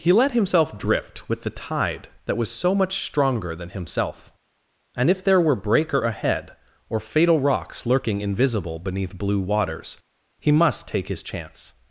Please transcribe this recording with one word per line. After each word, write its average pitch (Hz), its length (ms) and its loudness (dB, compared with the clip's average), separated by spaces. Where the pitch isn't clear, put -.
He 170 100 4
let 247 200 4
himself 175 480 2
drift - 500 -2
with - 140 -2
the 107 80 -4
tide - 560 -4
that 107 100 -2
was 113 140 0
so - 240 0
much 190 320 0
stronger 117 500 0
than 85 140 -8
himself; 92 640 -4
and 131 140 2
if 165 120 -2
there 190 160 4
were 156 160 4
breaker 117 460 0
ahead, 110 540 -2
or 110 100 -2
fatal 165 400 2
rocks 127 460 -2
lurking 117 340 0
invisible 101 600 0
beneath 92 360 -4
blue 101 240 0
waters, 92 600 -2
he 147 120 2
must 151 360 2
take 95 200 -2
his 90 140 -4
chance. - 540 -10